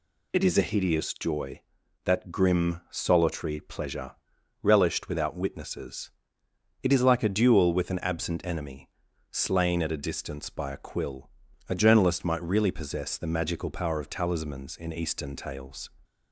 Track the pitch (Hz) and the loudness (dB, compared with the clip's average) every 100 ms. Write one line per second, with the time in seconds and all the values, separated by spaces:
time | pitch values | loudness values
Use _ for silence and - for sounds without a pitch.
0 | _ _ _ 185 95 87 90 107 92 78 | _ _ _ 0 2 2 0 0 2 0
1 | - - 85 76 67 67 _ _ _ _ | -2 -4 -2 -2 -4 -10 _ _ _ _
2 | - 92 92 87 92 90 85 85 _ - | -2 -2 -2 2 4 4 2 -2 _ -8
3 | - 87 82 - 80 76 - - 73 71 | 2 4 4 0 -6 -6 -8 -8 -6 -6
4 | 64 - _ _ _ _ 98 104 87 - | -10 -14 _ _ _ _ 4 6 4 0
5 | - 80 78 85 95 80 76 - 64 - | -4 -2 -2 -2 -4 -4 -12 -12 -12 -12
6 | - _ _ _ _ _ _ _ 123 131 | -16 _ _ _ _ _ _ _ 2 4
7 | 127 123 107 98 123 107 87 87 87 95 | 4 4 2 4 6 8 6 2 0 -2
8 | 90 85 - 82 87 82 71 67 - _ | -2 -4 -4 -4 -2 -6 -6 -12 -18 _
9 | _ _ _ - - 92 90 87 78 76 | _ _ _ -6 -2 0 2 2 0 -2
10 | 78 80 - 73 - - 71 69 - 90 | -4 -8 -8 -10 -10 -8 -8 -8 -8 -6
11 | 76 65 - _ - _ - 92 107 113 | -4 -8 -16 _ -20 _ -8 2 6 6
12 | 90 - 85 82 85 101 104 - 73 76 | 6 2 -2 -2 0 0 0 -2 -6 -6
13 | 71 - 80 82 82 85 78 - 85 80 | -6 -6 -2 -2 -2 -4 -6 -4 -4 -4
14 | 73 - 87 85 76 69 67 - 82 80 | -6 -4 -2 -2 -4 -8 -10 -10 -8 -4
15 | 80 - 71 69 - 67 67 - - _ | -4 -6 -8 -8 -8 -10 -12 -14 -16 _
16 | _ _ _ | _ _ _